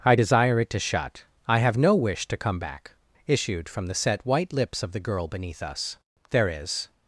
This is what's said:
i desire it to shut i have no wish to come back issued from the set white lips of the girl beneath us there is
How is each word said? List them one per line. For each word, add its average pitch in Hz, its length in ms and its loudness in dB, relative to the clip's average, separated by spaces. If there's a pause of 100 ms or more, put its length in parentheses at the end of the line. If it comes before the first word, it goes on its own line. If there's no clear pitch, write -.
i 123 120 8
desire 117 480 4
it 117 100 -2
to 104 80 -4
shut - 460 -4 (220)
i 117 120 2
have 117 180 4
no 165 180 6
wish 110 340 0
to - 80 -2
come 95 220 -4
back 76 340 -10 (340)
issued 101 420 -2
from 92 180 -6
the 92 80 -6
set 107 300 -2
white 143 280 0
lips 135 300 -2
of 90 100 -8
the 104 80 -6
girl 98 280 -4
beneath 90 340 -8
us - 360 -8 (320)
there 113 180 4
is 73 400 -6 (180)